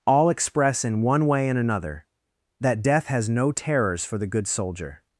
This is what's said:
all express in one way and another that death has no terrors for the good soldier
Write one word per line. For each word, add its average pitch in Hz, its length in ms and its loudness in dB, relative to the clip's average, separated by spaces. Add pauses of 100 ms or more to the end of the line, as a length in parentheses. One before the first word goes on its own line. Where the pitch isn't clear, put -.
all 143 220 4
express 139 540 0
in 110 200 0
one 147 240 2
way 139 200 2
and 127 120 0
another 90 460 -2 (540)
that 117 240 0
death 143 260 2
has 117 220 -2
no 123 240 0
terrors 117 540 -2
for 110 140 -6
the 101 100 -4
good 104 200 -2
soldier 87 560 -8 (160)